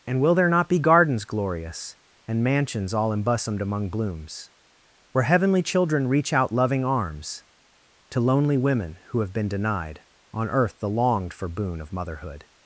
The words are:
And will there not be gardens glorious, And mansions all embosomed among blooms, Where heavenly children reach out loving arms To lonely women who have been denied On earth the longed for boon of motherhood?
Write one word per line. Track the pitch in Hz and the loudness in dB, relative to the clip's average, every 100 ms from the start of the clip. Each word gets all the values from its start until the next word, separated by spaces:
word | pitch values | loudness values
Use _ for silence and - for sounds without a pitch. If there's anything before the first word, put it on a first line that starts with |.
| - | -2
And | 127 | 2
will | 147 | 4
there | 175 175 | 4 4
not | 170 175 | 4 4
be | 175 | 2
gardens | 151 170 160 117 | 6 6 6 2
glorious, | - 107 98 85 82 - - - _ _ - | -2 -4 -2 -4 -6 -10 -14 -16 _ _ -4
And | 113 | 0
mansions | 120 139 139 113 95 | 2 0 0 -4 -2
all | 110 110 | 0 0
embosomed | 104 104 117 - 104 | 0 0 0 -2 -2
among | 98 101 101 | -2 -2 -2
blooms, | 107 107 82 78 - - _ _ _ _ _ _ | -2 -4 -6 -12 -16 -18 _ _ _ _ _ _
Where | 131 | -2
heavenly | 120 175 196 190 | 2 4 4 2
children | - 185 175 151 131 | 2 0 2 0 2
reach | 139 143 | 0 2
out | 143 131 | 0 2
loving | 117 127 131 | 2 2 2
arms | 131 131 90 76 78 - _ _ _ _ _ _ _ | 0 -2 -2 -6 -12 -12 _ _ _ _ _ _ _
To | 127 | 0
lonely | 120 135 147 139 | 2 2 2 2
women | 135 127 85 85 - | 2 0 -2 -10 -6
who | 120 | -4
have | 101 | -2
been | 110 104 | -2 -2
denied | 98 107 98 78 76 _ _ _ | -2 -2 -2 -4 -12 _ _ _
On | 110 110 | -6 -2
earth | 131 113 - | 0 0 -2
the | 104 | -4
longed | 110 123 107 90 | 0 0 0 -4
for | - 90 | -8 -8
boon | 85 98 82 | -4 -6 -6
of | 78 | -8
motherhood? | 92 85 76 85 73 - _ | -8 -8 -10 -12 -14 -18 _